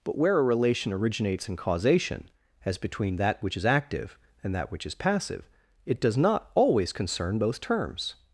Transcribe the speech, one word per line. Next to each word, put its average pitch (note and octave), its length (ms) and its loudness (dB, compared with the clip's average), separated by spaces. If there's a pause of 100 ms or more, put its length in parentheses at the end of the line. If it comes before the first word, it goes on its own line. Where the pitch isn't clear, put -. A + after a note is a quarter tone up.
But - 140 -4
where F3+ 200 2
a D3 60 4
relation A#2+ 480 2
originates G2+ 560 0
in F#2+ 80 -4
causation, G2 720 0 (360)
as F#2+ 120 -2
between G2 400 -4
that G2+ 240 0
which G2 160 -4
is F2+ 80 -4
active B2+ 520 -2 (260)
and F#2+ 120 -2
that F2 160 -4
which - 140 -8
is F#2 100 -8
passive, - 520 -4 (380)
it - 140 0
does A2 160 2
not F#3 380 2
always C#3 380 4
concern F#2 460 -4
both G#2+ 220 0
terms. - 560 -4 (180)